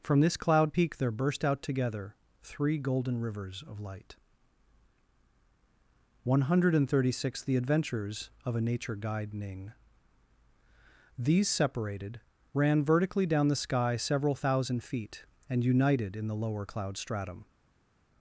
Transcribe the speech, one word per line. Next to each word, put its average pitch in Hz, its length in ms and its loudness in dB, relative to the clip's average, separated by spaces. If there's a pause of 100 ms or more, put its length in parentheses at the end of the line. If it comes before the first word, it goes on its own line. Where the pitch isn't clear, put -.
From 143 180 4
this 160 160 4
cloud 156 380 2
peak 175 280 0
there 127 120 0
burst 135 320 -2
out 139 180 0
together 113 540 -4 (260)
three 151 380 -2
golden 131 420 -2
rivers 101 480 -8
of 104 120 -12
light 95 340 -14 (2000)
one 135 200 2
hundred 160 460 4
thirty 127 360 2
six - 180 -6
THE 131 140 0
ADVENTURES 123 760 -2 (140)
OF 120 100 -4
A 117 60 0
NATURE 117 340 -2
GUIDE 107 400 -6
ning. 98 380 -8 (1400)
These 165 320 4
separated, 107 720 -2 (340)
ran 147 300 4
vertically 180 420 4
down 147 220 4
the 143 80 2
sky 120 400 0
several 143 400 0
thousand 131 480 0
feet, - 420 -8 (240)
and 123 160 0
united 127 500 4
in 107 120 -4
the 110 80 -2
lower 107 320 -4
cloud 98 320 -6
stratum. 98 480 -8 (760)